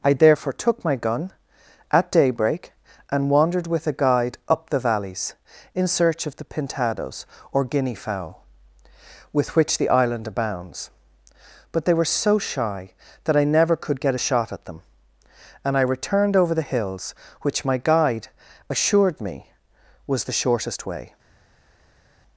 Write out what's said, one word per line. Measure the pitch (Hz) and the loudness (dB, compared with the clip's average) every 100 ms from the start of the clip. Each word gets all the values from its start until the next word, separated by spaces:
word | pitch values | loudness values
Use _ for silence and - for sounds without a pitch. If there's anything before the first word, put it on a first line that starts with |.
I | 143 | 0
therefore | 139 160 151 143 | 6 6 6 0
took | - - 226 | -2 -2 0
my | 170 | -2
gun, | 131 113 120 185 _ _ _ _ _ _ | -2 -2 -2 -6 _ _ _ _ _ _
at | 156 - | 2 4
daybreak, | 170 135 117 110 165 - _ _ - _ | 2 2 2 -2 -2 -10 _ _ -20 _
and | 143 139 | -2 2
wandered | 143 165 180 170 | 2 2 0 -2
with | 165 | -2
a | - | -2
guide | 139 135 123 123 - - | 0 2 2 0 -6 -2
up | 143 _ | -2 _
the | 139 | -2
valleys, | 120 107 98 90 - - _ - - | 0 0 -4 -8 -10 -12 _ -20 -10
in | 185 185 | -4 -2
search | - 170 160 | 2 0 0
of | 147 - | -8 -10
the | |
pintados, | 143 - 139 - 120 110 69 - - - - | -8 -6 -6 -2 -2 -2 -8 -10 -18 -20 -4
or | 139 | -2
Guinea | 131 143 131 | 0 0 -2
fowl, | 113 - 98 82 - _ _ _ _ _ - - - - | -4 -6 -6 -6 -12 _ _ _ _ _ -20 -20 -20 -4
with | 147 - | -2 0
which | - 151 - | 0 0 0
the | 139 | 2
island | 127 120 117 107 | 2 2 -2 -6
abounds; | 98 110 90 90 - - _ _ _ _ _ - - _ | -4 -4 -6 -10 -16 -18 _ _ _ _ _ -20 -20 _
but | 160 | -2
they | 165 | 0
were | 165 165 | 2 0
so | - 214 208 | 0 2 0
shy | - - 113 98 95 _ - - | 0 -4 -4 -4 -10 _ -20 -8
that | - 147 | 0 2
I | |
never | 147 156 165 | 4 4 2
could | 165 - 135 | 0 -2 -2
get | 139 | 0
a | 127 | -2
shot | - 127 110 | 0 0 -2
at | 98 - | -8 -12
them; | 82 _ _ _ _ _ - - - | -16 _ _ _ _ _ -20 -20 -8
and | 139 139 | -2 0
I | |
returned | 131 131 - 196 202 196 | 2 0 0 0 2 2
over | 170 | 2
the | 160 147 | 0 -2
hills, | 127 101 95 - - - - | -2 -2 -6 -10 -16 -20 -6
which | 143 - | -4 -2
my | 135 131 | -2 0
guide | 160 160 147 113 - _ - - _ | 2 2 2 -2 -10 _ -20 -20 _
assured | 131 - 202 196 151 | -4 2 2 2 0
me | 98 69 - _ _ _ _ _ - | -8 -10 -16 _ _ _ _ _ -6
was | 131 | -4
the | - - | -4 -4
shortest | 131 117 120 - - | 0 0 -2 -8 -8
way. | 82 62 _ _ _ _ _ _ _ _ _ _ _ _ | -10 -12 _ _ _ _ _ _ _ _ _ _ _ _